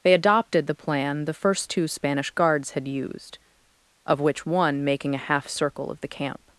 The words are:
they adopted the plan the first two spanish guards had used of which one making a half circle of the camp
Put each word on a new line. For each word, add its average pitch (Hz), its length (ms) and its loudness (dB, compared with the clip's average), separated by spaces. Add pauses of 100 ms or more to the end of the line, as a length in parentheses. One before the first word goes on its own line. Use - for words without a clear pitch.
they 185 100 6
adopted 185 540 4
the 151 80 -2
plan 143 500 -2
the 156 80 -4
first - 360 -2
two 165 200 -2
spanish 139 420 -2
guards 156 420 2
had 135 160 -4
used - 500 -8 (680)
of 139 140 2
which 147 260 0
one 160 380 2
making 139 300 0
a 135 40 -2
half 143 300 -2
circle 147 440 -4
of - 80 -10
the 139 80 -8
camp 135 340 -8 (160)